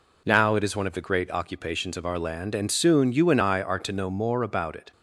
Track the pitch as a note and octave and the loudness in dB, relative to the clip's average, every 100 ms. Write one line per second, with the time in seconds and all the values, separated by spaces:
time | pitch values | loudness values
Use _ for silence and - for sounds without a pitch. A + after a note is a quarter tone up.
0 | _ _ - G#2+ G#2+ G#2+ G2 G#2 G2 F#2 | _ _ 4 4 6 2 0 -2 -4 -4
1 | - F#2+ F2 F2 E2+ F2 E2+ E2 F#2 F2 | -2 -2 -2 -6 -6 -10 -6 -6 -6 -6
2 | E2+ F2 E2 E2 G2 G#2 G#2 - E3+ D3+ | -4 -4 -4 -6 -6 -4 -2 2 4 4
3 | C3 B2 F3 C3 G2 F#2+ - F#2 - G2 | 4 2 4 4 4 0 -2 -4 -4 -4
4 | F#2+ F#2+ A2+ B2 A2 G2 D#2+ D#2+ - _ | -4 -2 -2 -2 -2 -2 -4 -8 -18 _